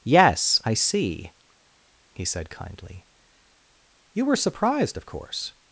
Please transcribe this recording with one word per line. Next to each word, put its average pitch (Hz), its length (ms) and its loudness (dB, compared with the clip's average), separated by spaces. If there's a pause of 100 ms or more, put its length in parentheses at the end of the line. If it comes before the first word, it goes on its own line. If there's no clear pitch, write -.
"Yes, 139 600 4
I 113 120 0
see," 110 580 -2 (800)
he - 100 -8
said 82 240 -6
kindly. 90 600 -16 (1040)
"You 233 120 -2
were 269 120 4
surprised, 247 600 0
of - 100 -12
course. - 480 -12 (180)